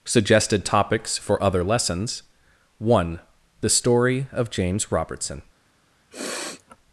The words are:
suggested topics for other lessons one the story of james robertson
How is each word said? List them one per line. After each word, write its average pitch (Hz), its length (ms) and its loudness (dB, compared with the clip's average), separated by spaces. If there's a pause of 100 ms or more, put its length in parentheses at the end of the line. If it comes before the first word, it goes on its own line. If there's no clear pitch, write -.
suggested 107 600 2
topics - 540 0
for - 240 0
other 92 200 2
lessons 95 600 -2 (560)
one 95 400 2 (420)
the 110 80 0
story 127 600 2
of 117 180 -2
james 95 420 -2
robertson 76 520 -4 (1500)